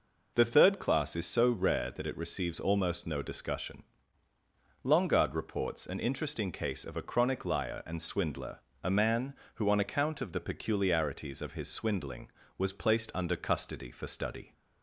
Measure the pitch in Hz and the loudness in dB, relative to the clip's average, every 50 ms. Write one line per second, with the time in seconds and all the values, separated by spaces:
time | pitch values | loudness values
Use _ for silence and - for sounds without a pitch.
0 | _ _ _ _ _ _ _ 117 120 117 - 147 165 196 196 196 - - 82 78 | _ _ _ _ _ _ _ 2 2 6 8 8 8 8 6 2 0 2 2 2
1 | 73 - - 82 80 - - 117 120 123 120 92 92 87 76 65 62 65 - - | 2 0 -2 0 0 2 4 4 4 4 4 2 2 2 2 2 0 -4 -6 -6
2 | - 78 - - 85 - - - 90 85 82 - - 95 101 101 95 87 85 - | -6 -6 -4 -4 -4 -4 -2 0 -2 -2 -2 0 2 2 4 4 4 2 0 0
3 | - 82 78 71 71 78 76 - - - 71 67 - - - - - _ _ _ | -2 -2 -2 -2 -2 -4 -6 -6 -4 -4 -4 -4 -4 -10 -10 -14 -18 _ _ _
4 | _ _ _ _ _ _ _ _ _ _ _ _ _ _ _ _ - 131 143 175 | _ _ _ _ _ _ _ _ _ _ _ _ _ _ _ _ 0 2 2 2
5 | 190 151 120 87 78 71 71 80 - - - 82 67 60 - - - - 92 98 | 4 4 4 4 4 2 0 -4 -6 -4 -4 -2 -2 -2 -4 -6 -6 -6 -4 -2
6 | - 240 - - 160 139 - - 104 92 - - - 71 65 - - - 76 82 | -2 -2 -2 -2 -4 -4 -2 -4 -4 -4 -4 -4 -4 -4 -4 -4 -6 -4 -6 -6
7 | - - - 120 123 127 131 - - 92 80 71 67 60 57 53 - - 82 82 | -6 -2 0 2 2 2 0 -4 -2 -2 0 0 -2 -4 -6 -8 -8 -6 -4 -4
8 | - - - 101 90 78 65 - 64 57 50 - _ _ _ _ - 92 95 101 | -4 -2 0 0 0 0 -2 -4 -8 -8 -10 -12 _ _ _ _ -2 0 2 4
9 | 107 113 113 120 127 139 139 - - - _ - 110 101 104 101 101 - - 147 | 4 4 2 0 -2 -4 -8 -14 -20 -20 _ 0 2 4 4 4 2 0 0 0
10 | 147 156 156 - 117 92 85 - - - 85 - - - 107 98 101 92 85 82 | 0 0 -2 -4 -6 -4 -4 -4 -4 -4 -6 -4 -2 0 2 2 4 4 4 4
11 | 80 73 69 - - 69 67 - 78 71 - 85 76 - - - - 110 104 92 | 2 0 -2 -4 -8 -6 -4 -4 -6 -4 -6 -4 -4 -4 -4 -2 0 0 0 0
12 | - 67 62 58 57 - _ _ - _ _ - 95 95 - - - 113 113 113 | -2 -4 -8 -8 -12 -16 _ _ -20 _ _ -2 -2 -2 -2 0 2 2 2 2
13 | - - - 90 90 80 87 - - - 90 - - - 80 - 65 62 - - | 0 -2 -2 -2 0 0 0 -2 2 0 0 0 0 -8 -8 -8 -10 -12 -10 -8
14 | - - - - - 64 - - - - _ _ _ _ _ _ | -4 -4 -4 -2 -4 -6 -6 -8 -14 -14 _ _ _ _ _ _